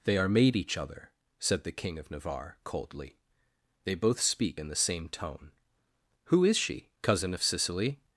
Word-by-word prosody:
"They 100 - +2
are 95 0 +2
made 120 +4 +6
each 100 - -1
other," - - -10 0.3
said - - +1
the - - -7
King 90 -5 -7
of 75 - -15
Navarre, 75 0 -9
coldly. - - -9 0.7
"They 95 - -2
both 110 +7 +2
speak 80 - +1
in 75 0 -8
the 75 - -10
same 85 -2 +2
tone. - - -10 0.7
Who 175 +2 +5
is 215 +4 +6
she, 220 - -1
cousin 95 -1 +1
of 90 - -8
Sicily?" 110 +11 +1
95 Hz, 175 wpm, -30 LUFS, 85-120 Hz, 0.7 s, made